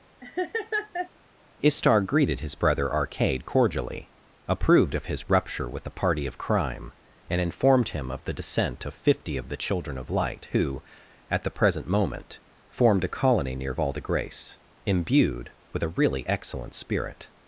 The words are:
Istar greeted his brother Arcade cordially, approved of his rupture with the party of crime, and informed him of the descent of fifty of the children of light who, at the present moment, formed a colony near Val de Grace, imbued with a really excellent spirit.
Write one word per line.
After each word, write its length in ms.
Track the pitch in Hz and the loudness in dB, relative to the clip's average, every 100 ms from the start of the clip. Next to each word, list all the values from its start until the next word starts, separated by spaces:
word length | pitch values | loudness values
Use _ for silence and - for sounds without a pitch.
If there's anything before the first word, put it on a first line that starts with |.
| _ _ 247 - 359 453 415 427 427 349 349 _ _ _ _ _ | _ _ -10 -6 -4 -6 -4 -6 -6 -8 -8 _ _ _ _ _
Istar 380 | 147 - 143 107 | 2 4 4 4
greeted 400 | 98 151 95 69 | 4 2 2 0
his 140 | 76 | -4
brother 380 | - 82 73 69 | 0 2 2 0
Arcade 520 | 76 71 - 107 67 | 0 -2 0 0 0
cordially, 680 | - 131 117 76 58 - - _ _ _ - | 0 2 2 0 -6 -8 -12 _ _ _ -4
approved 460 | 92 - 165 82 | 0 4 6 4
of 120 | 73 - | 0 -4
his 220 | 76 - | -6 2
rupture 400 | 92 - - 62 | 2 2 -8 -6
with 160 | 67 | -6
the 60 | - | -8
party 340 | - 95 76 69 | -2 0 0 -2
of 120 | - | -8
crime, 540 | - 107 69 57 58 - _ _ - | 0 0 0 -4 -12 -16 _ _ -4
and 120 | 90 | 0
informed 500 | 87 - 135 131 117 | 0 2 4 4 2
him 200 | 78 64 | -4 -6
of 140 | 65 | -6
the 80 | - | -6
descent 520 | 73 - - 85 60 73 | -4 -2 0 0 -2 -8
of 80 | |
fifty 420 | - - 139 - 69 | -2 0 0 -2 -6
of 120 | 64 | -6
the 100 | - | -6
children 400 | - 92 76 67 | -2 -2 -2 -8
of 120 | 64 | -2
light 380 | 95 73 55 - | -2 -2 -6 -2
who, 300 | 117 78 67 - - - - _ | 0 0 -2 -10 -20 -20 -20 _
at 140 | 90 | -2
the 80 | 90 | -2
present 360 | - 104 80 69 | 2 2 2 0
moment, 540 | 101 180 55 - - _ _ _ | 2 2 -2 -10 -18 _ _ _
formed 380 | - 120 98 | 2 4 4
a 40 | 85 | 2
colony 460 | - 135 110 67 | 0 2 2 0
near 200 | 65 67 | -4 -4
Val 200 | 67 73 | -2 -2
de 80 | 69 | -2
Grace, 580 | - 82 55 - - - _ _ - | -2 -2 -2 -4 -4 -8 _ _ -2
imbued 640 | 92 85 143 87 60 64 - _ | 0 2 2 2 0 -10 -18 _
with 100 | - | -4
a 60 | 82 | -4
really 380 | 90 143 67 - | 0 0 0 -2
excellent 480 | 98 - 71 57 | -2 -2 -6 -4
spirit. 540 | - - 95 52 - - _ | -6 -2 -4 -4 -10 -20 _